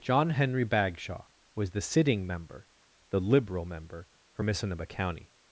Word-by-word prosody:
John 145 +6 +4
Henry 135 -4 +2
Bagshaw 100 -7 0 0.3
was 100 -3 -2
the 105 - -3
sitting 135 -11 +3
member, 90 -3 -9 0.4
the 100 - +2
Liberal 100 -4 +3
member, 85 +1 -12 0.2
for 105 - -4
Missinaba 95 -5 -2
County. 90 -4 -5
100 Hz, 140 wpm, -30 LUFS, 90-125 Hz, 0.4 s, John